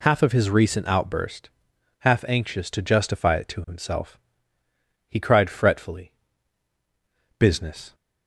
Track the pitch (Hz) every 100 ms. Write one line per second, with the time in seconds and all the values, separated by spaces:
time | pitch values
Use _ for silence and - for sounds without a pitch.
0 | 151 147 143 127 101 104 110 110 - 95
1 | 90 82 87 - _ _ _ _ _ _
2 | 127 123 - 123 113 98 87 - 90 107
3 | - 98 90 82 - - 87 87 - -
4 | - _ _ _ _ _ _ _ _ _
5 | _ 110 - 113 95 - 104 - - 85
6 | 90 _ _ _ _ _ _ _ _ _
7 | _ _ _ _ 110 80 80 - - _
8 | _ _